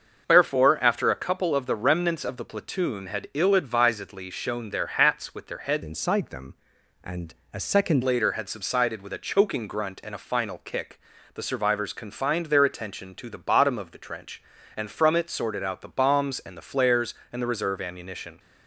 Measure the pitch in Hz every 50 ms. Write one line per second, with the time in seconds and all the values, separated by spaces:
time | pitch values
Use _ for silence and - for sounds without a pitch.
0 | _ _ _ _ _ - 165 180 170 - - 131 127 139 156 - 127 123 117 -
1 | 127 117 104 - - - 190 190 190 170 147 139 127 127 120 104 110 131 156 175
2 | 175 175 165 160 - - 135 123 113 - - 107 101 - - 185 180 151 110 98
3 | 98 90 98 104 - - _ 143 170 196 196 190 156 120 120 120 120 120 117 107
4 | 98 - 104 98 92 92 - - - 131 120 120 117 104 95 92 87 - - -
5 | 143 151 147 - - - _ 104 - - 85 - - - 147 156 - 78 78 -
6 | - 170 196 214 - - - 65 65 67 - _ _ _ _ _ _ _ _ _
7 | - - 92 87 87 78 - _ _ _ - 98 - - - 202 196 - 165 131
8 | 123 131 127 123 110 101 92 110 104 - - 107 - - - 123 123 120 113 98
9 | 95 98 95 90 - - - - 214 208 - 127 110 98 - 107 104 95 95 -
10 | - 110 104 101 - - 123 123 117 104 92 - _ - - 101 82 _ - _
11 | _ _ - - - - _ - - - 131 113 104 104 107 101 104 92 - -
12 | 117 104 - - 135 139 156 175 170 147 151 143 143 135 - - 113 101 95 -
13 | 98 92 92 - - 117 101 95 85 - 107 123 143 143 127 110 95 80 - -
14 | - - 85 85 - - - - _ - - - - - - - 107 101 - -
15 | 160 156 160 170 170 - - - 123 113 104 98 95 95 92 - - 92 _ -
16 | 131 135 143 143 139 139 127 - - 95 95 - - - - 135 127 127 123 120
17 | 120 110 - - - _ - 123 123 120 120 101 107 98 98 90 95 90 90 90
18 | 87 92 90 - - 85 82 85 _ _ _ _ _